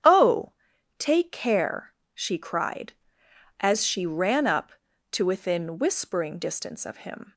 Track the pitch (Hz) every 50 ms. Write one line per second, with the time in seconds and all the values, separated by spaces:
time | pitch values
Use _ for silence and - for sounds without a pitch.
0 | - 311 370 392 285 180 - - - - _ _ _ _ _ _ _ _ _ _
1 | - 285 311 339 349 - - - - 247 220 190 156 - - - - - _ _
2 | _ _ _ - - - 190 165 - - - 170 165 - - - - - _ _
3 | _ _ _ _ _ _ _ - - _ _ - - 196 208 208 - - - 196
4 | 180 170 156 160 185 196 247 294 294 214 156 143 - _ - _ _ _ _ _
5 | _ _ - - 185 180 190 190 - 185 175 170 170 165 165 180 262 370 - -
6 | - _ - 180 160 151 156 175 165 160 160 - - - 233 - - - - -
7 | - - - - - - _